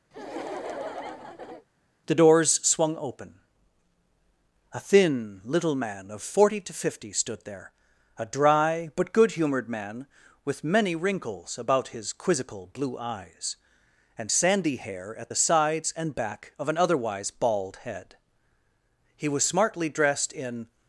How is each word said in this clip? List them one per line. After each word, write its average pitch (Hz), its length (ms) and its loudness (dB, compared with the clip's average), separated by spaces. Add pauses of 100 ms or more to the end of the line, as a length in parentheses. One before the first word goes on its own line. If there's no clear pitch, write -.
(2000)
The 156 80 0
doors 160 360 8 (120)
swung 160 360 0
open. 104 360 -12 (1400)
A - 60 -6
thin 127 640 4
little 156 320 0
man 101 360 -6
of 104 100 -10
forty 208 400 4
to - 120 -14
fifty 127 380 -6
stood 107 340 -6
there, 98 260 -14 (480)
a 117 60 -4
dry 151 680 2
but 180 180 -2
good 220 200 6
humored 139 360 0
man, 113 360 -8 (380)
with - 200 -4
many 185 320 2
wrinkles 156 640 -6
about 127 320 0
his 107 240 -10
quizzical 123 540 -2
blue 123 320 -6
eyes, 107 560 -8 (640)
and 107 140 -6
sandy 175 440 2
hair 101 420 -10
at 117 160 -12
the 113 80 -8
sides 156 600 2
and 160 200 -4
back 104 420 -6
of 143 120 -2
an 156 80 0
otherwise 117 520 0
bald 101 480 0
head. - 380 -12 (1000)
He 156 100 -4
was 143 160 0
smartly 170 460 0
dressed 143 420 0
in 120 380 -8 (180)